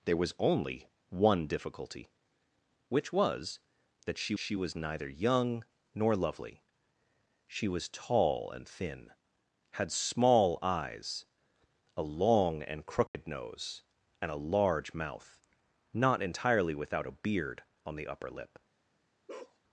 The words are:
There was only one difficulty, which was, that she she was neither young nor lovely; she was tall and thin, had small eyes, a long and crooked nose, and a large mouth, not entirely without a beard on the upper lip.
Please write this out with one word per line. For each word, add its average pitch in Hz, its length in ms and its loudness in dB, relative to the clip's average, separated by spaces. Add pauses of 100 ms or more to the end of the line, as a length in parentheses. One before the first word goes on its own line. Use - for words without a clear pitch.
There 85 120 4
was 87 220 0
only 95 480 0 (220)
one 92 360 4
difficulty, 71 640 -8 (800)
which 135 240 0
was, 90 460 0 (480)
that 85 100 -4
she - 200 -4
she - 160 -4
was 92 220 -2
neither 78 340 -4
young 117 560 2 (300)
nor 107 200 4
lovely; 76 460 -2 (880)
she - 200 -4
was 90 220 -2
tall 71 640 2
and 65 180 -10
thin, 65 400 -8 (600)
had 95 200 -4
small 120 680 4
eyes, 71 640 -4 (720)
a 85 60 -2
long 85 580 4
and 76 240 -8
crooked - 420 -2
nose, 65 540 -8 (400)
and 85 80 -4
a 73 160 -4
large 87 480 2
mouth, 76 460 -8 (520)
not 120 300 2
entirely 92 540 2
without 73 320 -2
a 67 100 -10
beard 85 460 -2 (200)
on 76 120 -6
the 76 120 -8
upper 67 220 -8
lip. 64 300 -12 (1120)